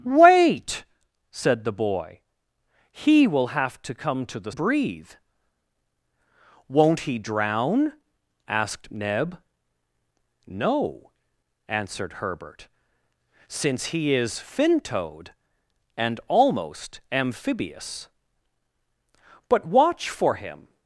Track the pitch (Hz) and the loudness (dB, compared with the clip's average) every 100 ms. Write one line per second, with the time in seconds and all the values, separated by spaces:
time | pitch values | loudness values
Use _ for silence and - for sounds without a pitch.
0 | 247 277 339 370 339 143 - - - _ | 2 8 10 10 4 2 -6 -12 -14 _
1 | _ _ _ - 156 117 113 101 107 92 | _ _ _ -2 0 0 -2 -4 -4 -4
2 | 80 92 _ _ _ _ _ _ _ - | -8 -18 _ _ _ _ _ _ _ -2
3 | - 302 254 147 123 143 131 - - 127 | 4 6 6 4 0 -2 -4 -6 -12 -6
4 | 156 131 123 117 98 101 175 294 233 82 | -4 -4 -6 -8 -10 -4 -2 -2 -2 -6
5 | 82 - _ _ _ _ _ _ _ _ | -16 -20 _ _ _ _ _ _ _ _
6 | _ _ _ _ _ _ _ 135 156 160 | _ _ _ _ _ _ _ 2 4 2
7 | - 117 107 107 107 110 131 240 302 - | -4 -6 -4 -2 -2 -2 0 0 -2 -6
8 | _ _ _ _ - 107 107 - - 107 | _ _ _ _ -4 -2 -2 -8 -14 -8
9 | 104 104 170 180 _ _ _ _ _ _ | -4 -4 -4 -8 _ _ _ _ _ _
10 | _ _ _ _ - 95 160 269 92 64 | _ _ _ _ -16 -4 -2 0 -4 -8
11 | _ _ _ _ _ _ - 107 98 - | _ _ _ _ _ _ -6 -6 -6 -8
12 | 92 - 101 82 76 - - _ _ _ | -10 -8 -8 -8 -14 -20 -20 _ _ _
13 | _ _ _ _ _ - 156 127 - 165 | _ _ _ _ _ -4 -4 -2 -6 -4
14 | 147 131 117 - - - 320 339 - 104 | 0 0 0 -6 -10 -2 2 2 -2 -6
15 | 82 78 87 _ _ _ _ _ _ - | -6 -12 -20 _ _ _ _ _ _ -6
16 | 117 117 - 196 269 135 78 - - - | -4 -4 0 2 4 2 -6 -12 -18 -20
17 | _ 135 127 - - 233 90 69 - - | _ -4 -4 -4 -6 -6 -8 -10 -16 -16
18 | - _ _ _ _ _ _ _ _ _ | -18 _ _ _ _ _ _ _ _ _
19 | _ _ _ - _ 220 165 226 320 349 | _ _ _ -20 _ 0 4 4 4 0
20 | - - 160 110 92 73 - _ | -10 -2 -2 0 -8 -14 -20 _